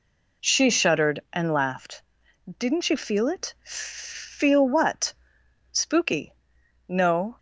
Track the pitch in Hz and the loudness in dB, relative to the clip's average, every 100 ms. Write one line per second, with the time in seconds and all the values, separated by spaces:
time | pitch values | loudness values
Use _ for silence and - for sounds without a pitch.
0 | _ _ _ _ - - 262 - 175 156 | _ _ _ _ -2 2 2 4 2 4
1 | 151 143 _ - 165 151 135 131 - - | 2 -2 _ -4 0 0 0 -4 -16 -20
2 | _ _ _ _ - - 247 330 - 311 | _ _ _ _ -20 -6 -2 -2 -2 -4
3 | - 202 240 370 - - - - - - | -2 -2 0 -4 -10 -14 -14 -12 -12 -14
4 | - - - - 285 285 262 294 202 - | -16 -16 -18 0 4 4 4 2 0 -2
5 | - - _ _ _ _ _ - - 320 | -8 -8 _ _ _ _ _ -6 0 0
6 | - 151 - _ _ _ _ _ - 180 | 0 -4 -6 _ _ _ _ _ -6 0
7 | 180 170 208 247 | 2 2 -2 -8